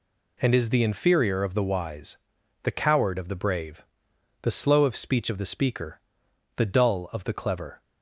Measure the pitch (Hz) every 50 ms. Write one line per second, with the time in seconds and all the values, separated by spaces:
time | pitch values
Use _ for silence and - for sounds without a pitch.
0 | _ _ _ _ _ _ _ _ - 123 120 127 117 110 123 123 117 107 104 -
1 | - 175 180 160 123 101 95 95 98 95 90 104 98 95 95 92 85 80 76 76
2 | 71 - - _ _ _ _ _ _ _ _ _ - 117 - - - 151 156 147
3 | 117 95 90 92 87 87 98 90 - 104 92 87 80 80 76 - - _ _ _
4 | _ _ _ _ _ _ _ _ - 120 - - - 143 147 147 147 135 113 -
5 | - - 135 123 - - 107 95 98 - - - 139 131 - - 82 78 - _
6 | _ _ _ _ _ _ _ _ _ _ _ - 117 101 90 127 123 120 101 90
7 | 90 - - 104 - - 104 - - 104 92 87 82 71 - _ _ _ _ _